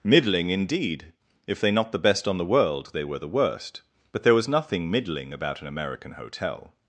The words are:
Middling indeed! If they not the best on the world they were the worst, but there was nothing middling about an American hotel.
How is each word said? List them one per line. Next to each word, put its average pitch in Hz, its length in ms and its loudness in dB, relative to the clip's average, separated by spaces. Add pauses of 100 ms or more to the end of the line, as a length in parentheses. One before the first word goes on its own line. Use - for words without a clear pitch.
Middling 101 460 4
indeed! 95 640 -2 (320)
If 101 160 -4
they 104 100 4
not 110 200 2
the 98 80 -2
best 101 280 2
on 95 100 0
the 87 80 -2
world 87 480 0
they 78 100 -4
were 73 160 -6
the 76 80 -10
worst, 90 540 -2 (300)
but - 120 -6
there 120 100 8
was 113 140 4
nothing 139 420 -2
middling 82 440 -4
about 71 300 -6
an 76 60 -12
American 71 440 -8
hotel. 64 640 -10 (140)